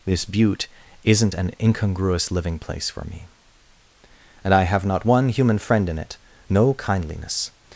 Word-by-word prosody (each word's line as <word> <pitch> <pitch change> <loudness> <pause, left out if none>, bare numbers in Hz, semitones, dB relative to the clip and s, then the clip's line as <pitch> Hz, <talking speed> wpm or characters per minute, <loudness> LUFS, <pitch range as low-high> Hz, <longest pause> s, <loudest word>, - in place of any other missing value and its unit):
This 95 -2 0
Butte 105 0 +1 0.4
isn't 110 -2 +4
an 90 -1 -4
incongruous 95 -5 0
living 85 -3 -4
place - - -5
for - - -12
me. - - -14 1.2
And 95 - +3
I 95 0 +6
have 100 +1 0
not 95 +2 -1
one 125 +2 +4
human 115 -2 +2
friend 100 -4 +1
in 80 -1 -5
it 80 - -11 0.3
no 110 +8 +4
kindliness. 95 - -4
100 Hz, 155 wpm, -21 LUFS, 90-110 Hz, 1.2 s, I